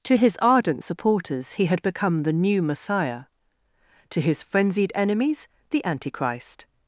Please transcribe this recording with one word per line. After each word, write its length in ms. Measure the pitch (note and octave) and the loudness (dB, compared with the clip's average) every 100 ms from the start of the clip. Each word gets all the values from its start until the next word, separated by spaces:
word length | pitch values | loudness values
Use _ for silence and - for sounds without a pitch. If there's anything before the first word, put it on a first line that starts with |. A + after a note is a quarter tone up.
To 140 | - B3+ | 2 4
his 200 | A#3 - | 4 4
ardent 420 | A#3 C4 G#3+ C#3 | 4 4 2 -2
supporters 720 | - F3 A3 G#3+ - C3+ B2+ | -4 -2 0 0 -2 -6 -6
he 140 | - F3+ | -2 0
had 160 | F3+ | 0
become 400 | F#3+ F#3 G3 E3 | -2 -2 0 0
the 100 | D3+ | 0
new 300 | D#3+ F#3+ G3+ | 2 2 2
Messiah, 600 | D#3 D3 - G3+ D3 A#2+ C3+ _ _ _ _ _ _ _ _ | 0 -2 -2 -2 -2 -6 -12 _ _ _ _ _ _ _ _
to 100 | E3+ | -2
his 220 | D3 D3 | 0 -2
frenzied 500 | - G3 G3+ F#3+ F#3+ | 0 0 2 0 -2
enemies 540 | - G3+ G#3 C#4 D4+ - _ _ | 0 0 0 0 -2 -8 _ _
the 140 | D4+ | -4
Antichrist. 840 | - D3 C#3 - B2+ A#2+ - - - _ | -2 -4 -6 -4 -4 -4 -10 -14 -16 _